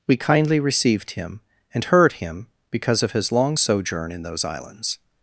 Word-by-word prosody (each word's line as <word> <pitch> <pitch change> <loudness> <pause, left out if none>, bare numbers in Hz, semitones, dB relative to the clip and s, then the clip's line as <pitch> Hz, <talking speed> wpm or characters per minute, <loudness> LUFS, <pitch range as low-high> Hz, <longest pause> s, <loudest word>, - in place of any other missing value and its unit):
We 135 - +4
kindly 155 +3 +3
received 125 -7 +1
him 95 +4 -11 0.3
and 120 - -3
heard 175 -4 +6
him 90 +6 -11 0.2
because 115 -1 0
of - - -1
his 110 -2 -2
long 130 +6 +1
sojourn 95 - -1
in 90 -1 -11
those 85 -1 -4
islands. - - -7
115 Hz, 170 wpm, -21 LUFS, 90-140 Hz, 0.3 s, heard